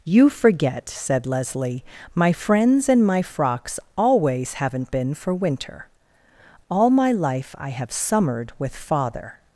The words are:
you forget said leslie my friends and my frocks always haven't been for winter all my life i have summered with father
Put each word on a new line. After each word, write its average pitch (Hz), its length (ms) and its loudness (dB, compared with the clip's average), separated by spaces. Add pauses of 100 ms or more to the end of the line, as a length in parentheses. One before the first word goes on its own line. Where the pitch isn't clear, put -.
you 240 260 6
forget 151 600 0
said 131 380 -2
leslie 131 560 -4 (320)
my 175 180 2
friends 247 560 2
and 247 160 6
my 185 160 2
frocks - 580 -4 (180)
always 160 580 2
haven't 131 360 -4
been 131 220 -2
for 180 200 -4
winter 180 540 -6 (840)
all 208 200 2
my 262 220 4
life 139 460 -2
i 139 120 -10
have 123 220 -8
summered 123 680 -2
with 135 180 -6
father 123 680 -6 (140)